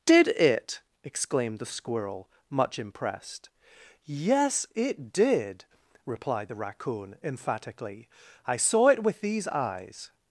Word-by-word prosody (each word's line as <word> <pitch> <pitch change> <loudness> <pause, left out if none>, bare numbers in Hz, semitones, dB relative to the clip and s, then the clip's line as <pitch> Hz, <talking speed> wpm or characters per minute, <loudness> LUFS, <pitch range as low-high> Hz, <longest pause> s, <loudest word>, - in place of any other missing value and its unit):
"Did 335 +1 +10
it?" 465 +1 +3 0.2
exclaimed 120 -6 -2
the 120 - -8
squirrel, 105 -5 -6 0.2
much 130 -3 0
impressed. 105 -5 -8 0.6
"Yes, 250 - +2
it 190 - -3
did!" 170 - +2 0.4
replied - - -5
the - - -11
raccoon, 100 -1 -8
emphatically. 115 -6 -7 0.4
"I 125 - 0
saw 225 - +6
it 265 -6 +6
with 215 -1 0
these 210 0 -3
eyes. 95 -10 -5
140 Hz, 115 wpm, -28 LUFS, -, 0.6 s, Did